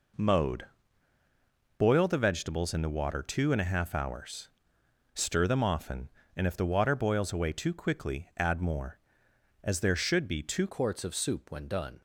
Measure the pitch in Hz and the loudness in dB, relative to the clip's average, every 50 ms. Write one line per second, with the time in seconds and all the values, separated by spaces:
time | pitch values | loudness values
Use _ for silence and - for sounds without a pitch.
0 | _ _ _ - 104 104 98 87 73 65 62 - - - _ _ _ _ _ _ | _ _ _ 0 4 4 6 4 4 2 -2 -6 -10 -16 _ _ _ _ _ _
1 | _ _ _ _ _ _ _ _ _ _ _ _ _ _ _ _ 104 110 131 160 | _ _ _ _ _ _ _ _ _ _ _ _ _ _ _ _ 6 6 8 6
2 | 185 180 175 147 113 104 90 82 - - 80 82 87 - - 82 80 78 73 76 | 4 4 2 4 4 2 2 2 -4 -2 -2 -2 -2 0 0 0 0 0 0 0
3 | 71 71 - 69 69 - - - 135 151 147 107 90 87 95 87 87 - - 76 | -2 -2 -2 -4 -6 -4 -2 0 0 2 2 0 0 0 0 -2 -2 -2 -4 -4
4 | 69 67 62 60 - - - - - _ _ _ _ _ _ _ _ _ _ _ | -4 -4 -6 -10 -12 -14 -14 -14 -14 _ _ _ _ _ _ _ _ _ _ _
5 | _ _ _ - - - - 85 87 92 127 135 123 101 82 80 - - 64 65 | _ _ _ -6 -6 0 2 2 4 4 4 2 2 2 2 0 -2 -6 -8 -8
6 | 67 - _ _ _ _ _ - 92 90 - - 92 85 87 98 107 127 143 123 | -8 -12 _ _ _ _ _ 0 0 0 0 0 0 2 2 2 2 2 2 0
7 | 113 107 107 104 101 - - 85 85 80 78 - - 165 170 - - 175 156 - | 0 0 2 0 0 -2 -2 0 0 -2 -2 -2 -4 -4 -4 -2 -4 -4 -4 -2
8 | - 78 67 69 87 _ _ - 87 85 85 82 90 87 78 71 67 65 - _ | -4 -6 -6 -6 -8 _ _ -2 0 0 0 0 0 -2 -2 -2 -4 -8 -12 _
9 | _ _ _ _ _ _ _ _ _ _ _ _ - - 95 85 - 98 90 87 | _ _ _ _ _ _ _ _ _ _ _ _ -4 -4 -2 2 2 2 2 2
10 | - - 170 180 147 98 85 76 73 - - - 185 196 - - 131 110 95 - | 0 0 0 0 0 -2 -4 -4 -4 -4 -2 -2 -2 -2 -2 -2 -2 -2 -2 -4
11 | - 90 - - - - 110 71 _ - - 76 73 71 98 95 76 65 60 - | -8 -6 -4 -4 -2 -2 -2 -4 _ -10 -12 -10 -8 -4 -4 -4 -4 -6 -10 -14